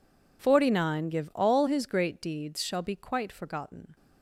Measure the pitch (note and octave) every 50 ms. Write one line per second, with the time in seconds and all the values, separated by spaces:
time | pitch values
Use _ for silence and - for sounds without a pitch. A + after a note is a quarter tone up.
0 | _ _ _ _ _ _ _ _ - B3+ C4+ C#4+ C#4+ C4 A3 F3+ E3 D#3+ D#3 D#3
1 | D#3+ E3 D#3+ D#3+ D3+ D#3+ _ - G3 G#3+ B3 C4+ D4 C4+ D4 C#4+ A#3 - - F#3
2 | F3 E3+ - - - E3+ D#3 D3+ D3+ D3+ D3+ - - - G3 F3+ F3 G3 G3+ -
3 | - - C4 B3+ A3+ F#3+ - - F3 - - D3+ C#3+ - - - - - D#3 _
4 | _ _ _ _